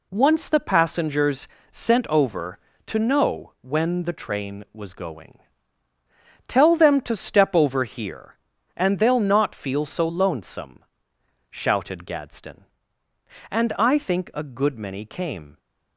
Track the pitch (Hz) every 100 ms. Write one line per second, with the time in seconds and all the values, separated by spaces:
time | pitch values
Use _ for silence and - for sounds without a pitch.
0 | _ 196 277 311 - 302 - 180 165 -
1 | 156 143 147 135 - _ _ - - 240
2 | - 156 131 92 85 - _ _ - 214
3 | 226 285 117 80 80 _ 127 151 165 175
4 | 170 - - 104 101 101 - 110 101 -
5 | 85 80 76 - _ _ _ _ _ _
6 | _ _ _ _ - 254 311 330 311 277
7 | - 220 - 208 196 175 147 131 123 -
8 | 101 69 50 _ _ _ _ - 190 190
9 | 226 254 202 202 208 - 139 139 151 -
10 | 165 170 190 131 - - 71 62 _ _
11 | _ _ _ _ _ - 127 101 - 90
12 | - 85 73 - - 73 _ _ _ _
13 | _ _ _ - - 214 233 - 233 294
14 | - 180 180 - 151 120 143 120 104 98
15 | 107 - 175 95 73 76 _ _ _